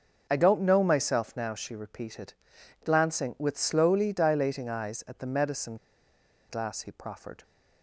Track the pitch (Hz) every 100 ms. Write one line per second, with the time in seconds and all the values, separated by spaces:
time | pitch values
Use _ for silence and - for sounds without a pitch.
0 | _ _ _ 143 175 190 185 190 190 147
1 | - 127 110 - 113 107 - 110 107 -
2 | 113 - 98 _ _ - - _ - 160
3 | 160 - 127 - 147 - - 156 165 196
4 | 208 196 156 151 139 139 120 113 107 113
5 | - - 127 139 147 139 - 113 _ _
6 | _ _ _ _ _ 113 110 - - -
7 | 110 101 - - _ _ _ _